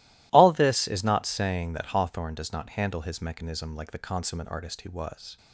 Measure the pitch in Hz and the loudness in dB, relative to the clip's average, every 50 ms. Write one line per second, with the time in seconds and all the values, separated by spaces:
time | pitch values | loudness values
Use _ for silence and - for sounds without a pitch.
0 | _ _ - _ _ _ - 143 180 185 156 - 147 135 127 - - - 107 92 | _ _ -20 _ _ _ 10 10 10 10 8 6 4 4 4 0 -2 -2 -2 0
1 | 98 110 107 - - - - - 101 95 92 90 85 85 82 76 - - - 98 | 2 2 2 2 0 -4 -4 -2 0 0 0 0 -2 -4 -4 -6 -6 0 2 2
2 | 92 85 - - 85 80 78 76 78 - - 80 - - - - 104 98 87 85 | 2 2 -2 -8 -8 -8 -8 -8 -8 -8 -8 -8 -8 -6 -4 -2 -2 -2 -2 -4
3 | 80 90 80 - 85 82 82 - 82 82 80 - 80 80 78 76 78 - - - | -6 -6 -8 -6 -8 -8 -8 -8 -8 -8 -8 -8 -8 -8 -8 -10 -10 -10 -10 -12
4 | - - 95 90 87 - - 85 82 - 85 82 85 82 - - - 90 90 85 | -8 -6 -6 -4 -4 -4 -6 -8 -8 -8 -8 -8 -8 -10 -14 -12 -14 -12 -8 -8
5 | 80 - - - - - - _ _ _ | -8 -8 -10 -12 -16 -18 -20 _ _ _